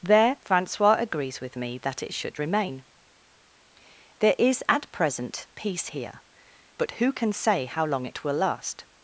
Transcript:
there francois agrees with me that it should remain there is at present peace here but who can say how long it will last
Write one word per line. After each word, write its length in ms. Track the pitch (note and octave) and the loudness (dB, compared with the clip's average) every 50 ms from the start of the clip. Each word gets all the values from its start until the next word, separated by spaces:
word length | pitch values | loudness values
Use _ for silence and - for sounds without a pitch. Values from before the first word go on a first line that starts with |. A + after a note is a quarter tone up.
| - | 6
there 340 | F3 G#3 G#3+ A3 A#3+ C#4 - - | 6 6 8 8 6 2 -2 0
francois 520 | - F#3+ F3+ F#3 - - - G#3 G#3 A3 - | 2 2 2 2 -2 -2 4 6 6 6 4
agrees 420 | A#3+ G#3 - D3+ C#3 C3 B2+ - | 2 -2 -2 -4 -4 -4 -6 -8
with 140 | C3 B2 - | -10 -8 -6
me 220 | B2+ B2 A#2+ B2 B2+ | -6 -6 -6 -6 -4
that 220 | - C#3 C3 - | -4 -4 -4 -4
it 120 | - - - | -8 -8 -8
should 260 | - - - - | -6 -6 -6 -4
remain 460 | - D3 D#3 F#3+ G#3+ G3+ - C3+ C3 - _ _ _ _ _ _ _ _ _ _ _ _ _ _ _ _ _ _ - - - - - - _ _ _ | -4 -4 0 0 0 -2 -2 -6 -10 -14 _ _ _ _ _ _ _ _ _ _ _ _ _ _ _ _ _ _ -20 -20 -20 -20 -20 -20 _ _ _
there 160 | G#3+ A3 - | 4 4 4
is 260 | - A#3+ B3+ C4 - - - | 6 4 2 2 0 0 0
at 220 | A3 D4 - _ | 0 0 -2 _
present 560 | - - F3+ D3 - - B2 A2+ - - - _ _ | -2 -2 -2 -2 0 -4 -8 -8 -8 -12 -14 _ _
peace 340 | - - G#3+ F#3 E3 - | -8 -6 -6 -6 -6 -8
here 360 | - - C#3+ A#2+ - - - _ _ _ - - - - - _ _ _ | -8 -8 -8 -8 -10 -12 -16 _ _ _ -20 -20 -20 -20 -20 _ _ _
but 160 | - - - - | -4 -4 -4 0
who 200 | - A#3 C4 C4 | 0 0 0 2
can 180 | - A#3+ A3 G3+ | 0 -2 -2 -2
say 320 | - - A3+ G3+ D#3 B2+ | 0 0 2 2 2 -2
how 200 | B2 - D#3+ D#3+ | -4 -2 -2 0
long 200 | D#3 C#3+ C3 B2+ | 0 0 -2 -2
it 200 | B2+ - - - | -6 -8 -6 -4
will 100 | D3 C#3+ | -2 0
last 500 | D3+ F#3+ F3 A#2 B2 - - - - - _ _ _ | 0 0 0 -2 -4 -6 -10 -12 -12 -16 _ _ _